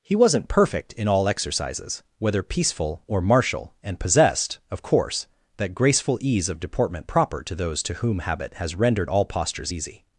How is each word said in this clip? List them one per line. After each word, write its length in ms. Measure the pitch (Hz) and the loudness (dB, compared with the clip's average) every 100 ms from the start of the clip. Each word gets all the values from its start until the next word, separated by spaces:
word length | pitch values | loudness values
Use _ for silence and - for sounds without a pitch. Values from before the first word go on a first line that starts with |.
He 140 | _ | _
wasn't 320 | 208 240 127 - | 4 6 4 2
perfect 460 | - 196 90 - | 4 4 2 -8
in 140 | - 104 | -4 2
all 200 | 98 98 | 2 2
exercises, 760 | 101 - - 67 69 - - _ _ | 0 -4 -4 -6 -8 -10 -12 _ _
whether 240 | 107 98 | -2 -2
peaceful 580 | - 175 170 - 78 78 - | -2 -2 -2 -2 -6 -6 -4
or 140 | 101 | 0
martial, 520 | 92 127 - 65 - _ | 4 4 4 -4 -10 _
and 160 | 104 92 | -12 -6
possessed, 600 | 95 143 135 - - - _ | 2 6 6 4 -6 -8 _
of 120 | 95 | -12
course, 460 | - 139 69 - - _ _ - | 2 2 2 -6 -10 _ _ -8
that 180 | 98 | -8
graceful 420 | 92 131 139 - 127 | 2 2 4 0 -2
ease 280 | 139 107 90 | 0 0 0
of 100 | 82 | -6
deportment 480 | 78 - 117 85 | -6 -2 -2 -2
proper 380 | - 170 156 73 | -2 0 0 -4
to 120 | - | -8
those 280 | 85 85 78 | -4 -4 -4
to 120 | - | -6
whom 240 | 87 117 95 | -4 -2 -2
habit 360 | 87 73 67 | -4 -6 -6
has 200 | - 85 | -6 -8
rendered 360 | 85 120 104 87 | 0 2 2 0
all 160 | 98 | 0
postures 480 | 95 87 80 - 69 | 0 -2 -4 -6 -8
easy. 340 | 85 76 - _ | -8 -10 -14 _